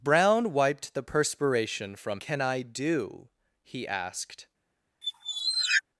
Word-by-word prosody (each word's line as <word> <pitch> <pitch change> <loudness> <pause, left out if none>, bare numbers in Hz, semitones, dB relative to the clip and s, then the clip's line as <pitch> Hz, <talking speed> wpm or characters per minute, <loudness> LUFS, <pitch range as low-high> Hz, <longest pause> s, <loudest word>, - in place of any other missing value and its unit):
Brown 200 +10 +6
wiped 140 0 +1
the 135 - -3
perspiration 120 -8 0
from 100 0 -6
can 145 +7 -4
I 130 -1 0
do?" 130 +7 -3 0.3
he - - -9
asked. - - -6
140 Hz, 100 wpm, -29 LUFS, 120-150 Hz, 0.3 s, Brown